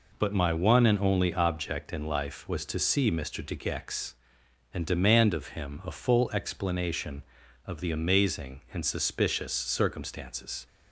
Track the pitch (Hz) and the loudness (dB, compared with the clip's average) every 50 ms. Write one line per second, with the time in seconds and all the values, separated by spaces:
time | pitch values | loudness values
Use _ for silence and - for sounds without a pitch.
0 | _ _ - _ 107 101 101 95 90 85 82 82 90 104 120 123 120 113 104 95 | _ _ -2 _ -2 0 2 2 2 2 2 4 4 6 6 8 8 6 4 4
1 | 98 98 98 92 92 90 82 90 85 85 80 78 - - 78 73 - - - 78 | 4 4 4 4 2 2 2 2 2 2 2 -2 -6 -6 -6 -6 -6 -6 -6 -4
2 | 76 78 76 71 73 71 - - - - 90 80 - - - 92 - - - 143 | -2 -2 -2 -2 -2 -4 -8 -12 -6 -4 -4 -4 -4 -4 -4 -2 -2 0 0 2
3 | 135 110 85 80 69 - - - 73 - 87 76 - - 78 67 - - - - | 2 2 2 0 -2 -4 -8 -10 -8 -8 -8 -4 -4 -4 -4 -4 -8 -8 -10 -8
4 | - - - _ _ _ _ _ _ _ _ _ _ _ - 92 82 - 90 87 | -8 -10 -14 _ _ _ _ _ _ _ _ _ _ _ -6 -4 0 0 2 4
5 | 92 104 113 117 113 104 87 78 73 - - 80 73 71 73 76 - 92 - - | 6 6 6 8 6 4 2 0 -6 -8 -8 -8 -8 -6 -8 -8 -8 -10 -10 -4
6 | - - 123 120 123 - 110 101 - - - - 101 92 90 90 87 87 82 - | 0 2 4 4 2 2 -2 -4 -4 -4 -8 -4 -2 -2 0 0 -2 -2 -4 -4
7 | - 82 71 69 - - _ - - - - _ _ - 87 78 90 87 80 78 | -6 -8 -8 -10 -12 -14 _ -20 -20 -20 -20 _ _ -10 -8 -4 -4 -4 -2 -2
8 | 80 87 95 98 101 92 - - 71 65 65 67 - - - 85 78 - - 85 | 2 4 4 4 4 2 0 -4 -8 -10 -10 -14 -16 -8 -6 -4 -4 -4 -4 -4
9 | - - - - 104 90 - - 76 71 - - - - - - 107 92 - - | -4 -4 0 0 0 0 0 -4 -4 -4 -6 -6 -4 -4 0 0 0 0 0 -6
10 | 73 - - - 69 65 - - - - - - - _ _ _ _ _ | -10 -8 -8 -10 -12 -10 -12 -12 -10 -10 -12 -12 -12 _ _ _ _ _